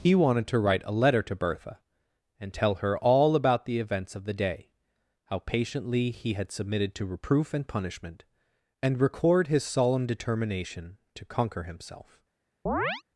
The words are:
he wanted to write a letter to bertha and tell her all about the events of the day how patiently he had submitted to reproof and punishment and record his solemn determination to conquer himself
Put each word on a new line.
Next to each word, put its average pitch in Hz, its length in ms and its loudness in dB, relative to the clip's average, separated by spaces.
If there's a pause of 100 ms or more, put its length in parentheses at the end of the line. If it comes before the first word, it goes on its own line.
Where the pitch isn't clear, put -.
he 180 140 6
wanted 123 320 4
to 123 100 0
write 98 260 4
a - 80 -8
letter 117 300 4
to 98 140 -6
bertha - 440 -4 (600)
and 101 120 -10
tell 104 240 0
her 101 220 -2
all 139 380 4
about 131 300 2
the 120 120 -2
events 104 380 -4
of 98 100 -10
the 104 80 -4
day 98 380 -4 (540)
how 98 120 -6
patiently 120 720 -2
he 117 240 -4
had 98 180 -6
submitted 101 440 -2
to 104 100 -4
reproof 135 480 0
and 143 140 -4
punishment 87 580 -8 (560)
and 135 180 0
record 165 480 4
his 143 160 2
solemn 127 440 2
determination 104 920 -4 (160)
to - 100 -16
conquer 110 400 -2
himself - 560 -14 (960)